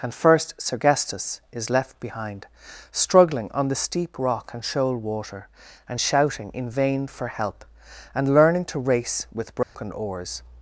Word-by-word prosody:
And 125 -2 -6
first 160 +2 +5
Sergestus 145 -2 0
is 115 -1 -6
left 130 +1 0
behind, 110 -3 -9 0.4
struggling 160 - +5
on 140 0 -1
the 135 - -1
steep 175 +6 -3
rock 125 -3 -2
and 120 -1 -9
shoal 130 -2 0
water, 110 -3 -7 0.4
and 120 -1 -3
shouting 140 -9 +2
in 125 -1 -6
vain 135 +2 0
for 125 -2 -8
help 110 - -6 0.5
and 135 +2 +1
learning 165 +4 +7
to 145 - -5
race 125 -2 0
with - - -8
broken - - -5
oars. 90 - -7
130 Hz, 155 wpm, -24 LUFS, 110-140 Hz, 0.5 s, learning